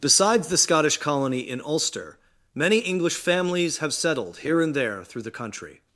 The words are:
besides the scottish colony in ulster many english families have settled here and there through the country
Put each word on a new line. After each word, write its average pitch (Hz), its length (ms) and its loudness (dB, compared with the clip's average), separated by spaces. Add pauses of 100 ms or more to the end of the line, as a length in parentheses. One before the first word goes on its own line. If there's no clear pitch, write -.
besides 196 460 4
the 170 100 0
scottish 156 400 4
colony 135 440 -2
in 123 200 -8
ulster 104 560 -4 (380)
many 185 240 4
english 180 340 0
families 180 640 0
have 151 160 -4
settled 135 440 -2
here 160 220 0
and 160 160 0
there 107 280 -2
through 117 180 -12
the 113 80 -10
country 101 520 -14 (140)